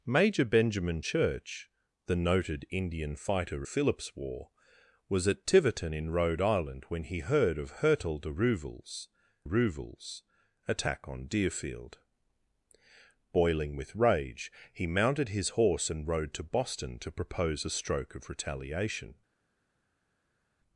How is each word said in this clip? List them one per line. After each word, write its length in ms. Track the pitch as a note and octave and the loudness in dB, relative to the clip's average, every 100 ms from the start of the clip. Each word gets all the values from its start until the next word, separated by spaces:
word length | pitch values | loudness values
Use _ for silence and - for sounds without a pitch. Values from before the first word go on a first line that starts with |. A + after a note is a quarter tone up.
Major 400 | - C#3 G#3 G3 | 2 4 4 4
Benjamin 580 | A#2+ A2+ A2+ G2+ F2 E2 | 6 6 6 2 0 0
Church, 680 | - E3 A2 B1+ - - - _ _ _ - | -2 2 2 0 -8 -14 -16 _ _ _ -2
the 100 | F2 | 2
noted 500 | E2+ F#2 F2 D2 - | 4 4 2 -6 -4
Indian 480 | F#2 F#2 E2 D2+ D2 | -4 -2 -2 -4 -4
fighter 500 | - F#2+ F2 C#2+ | -2 0 0 -6
Philip's 520 | C#2 C#3 C#3+ - - - | -4 0 2 0 -8 -8
War, 340 | C2+ C2 C2+ _ _ _ _ _ _ | -8 -8 -12 _ _ _ _ _ _
was 180 | F#2+ F#2 | 2 2
at 180 | F#2 - | 0 6
Tiverton 440 | F#3+ C#3+ - E2 | 6 6 0 -4
in 200 | D#2 D#2+ | -4 0
Rhode 280 | E2+ E2+ D#2+ | 2 2 2
Island 440 | G2 G#2 C#2+ C2 - | 2 2 0 -8 -8
when 140 | E2+ | -8
he 160 | D#2+ F2+ | -4 -6
heard 400 | D#2 D3 G#2 D2 | 0 4 4 2
of 220 | C#2 - | -6 0
Hertel 400 | D3+ D3+ F2 D2+ | 2 2 0 -4
de 100 | D#2 | -6
Rouville's 760 | D2 B2 G2+ C#2 A#1 - - - _ _ _ | 0 2 0 -4 -12 -14 -16 -16 _ _ _
Rouville's 800 | - G#2+ A#2 D2 A#1 - - - _ _ _ _ - | 0 2 2 0 -10 -14 -14 -16 _ _ _ _ -6
attack 400 | - - C2+ - | -2 -2 -4 -8
on 200 | C2 C2+ | -10 -2
Deerfield. 720 | G#2+ F2+ - D2 A#1+ A#1+ - _ _ _ _ _ _ _ _ _ - - _ _ | 0 2 -2 -8 -10 -14 -20 _ _ _ _ _ _ _ _ _ -20 -20 _ _
Boiling 420 | F2+ E2+ D#2 D2+ C#2+ | 4 4 2 -2 -6
with 180 | C#2 | -8
rage, 560 | G2+ A#2 F2 C2+ A#1 - - - | 2 4 4 -2 -10 -16 -16 -20
he 140 | - F2 | -6 0
mounted 420 | F2 A#2 C#3+ A#2+ | 2 2 0 -2
his 220 | G2+ F2 | -2 -2
horse 400 | - A2 D#2 - | 2 2 2 -2
and 180 | D#2 D2+ | -4 -2
rode 240 | E2 D#2 | -2 -2
to 100 | - | -8
Boston 560 | D#2 A#2 B2+ - C2+ A#1+ | -4 -2 -2 -6 -8 -8
to 120 | - | -10
propose 540 | - F2+ - E2 D2+ D#2+ | -8 -6 -2 -2 0 -4
a 40 | |
stroke 440 | - - D2 B1+ | -6 -2 -2 -4
of 160 | C#2 - | -12 -12
retaliation. 880 | D2 - C#2 C2+ D#2 G#2 - G#1+ - _ _ _ _ _ _ _ _ _ _ _ _ _ _ _ | -8 -6 -6 -6 -4 -4 -4 -10 -20 _ _ _ _ _ _ _ _ _ _ _ _ _ _ _